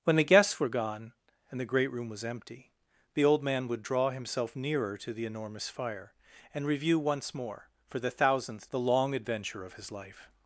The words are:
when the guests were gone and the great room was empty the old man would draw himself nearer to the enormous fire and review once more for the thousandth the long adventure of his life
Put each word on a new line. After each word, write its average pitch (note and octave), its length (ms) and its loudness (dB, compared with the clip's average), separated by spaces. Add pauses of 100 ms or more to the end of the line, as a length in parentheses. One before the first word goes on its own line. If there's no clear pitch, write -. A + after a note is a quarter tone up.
when D#3+ 120 4
the D#3+ 80 6
guests G3 360 8
were C3+ 100 0
gone A2+ 440 -6 (380)
and B2+ 80 -6
the A#2+ 120 -6
great C3 200 2
room A#2+ 180 -6
was G#2 140 -10
empty A#2+ 480 -10 (420)
the D3 100 2
old D3 200 6
man C3+ 240 -2
would A#2 160 -4
draw C3 260 2
himself B2+ 460 -4
nearer B2+ 420 -2
to A#2 160 -8
the A2+ 140 -4
enormous G#2+ 420 -8
fire G#2+ 440 -8 (420)
and C#3+ 100 -4
review D3+ 320 2
once D3 380 -2
more A#2+ 340 -8 (180)
for - 120 -6
the A#2 100 -2
thousandth C3 640 2
the C3 80 -2
long C3 340 2
adventure G#2+ 500 -6
of F#2 100 -14
his - 160 -16
life G2 420 -14 (140)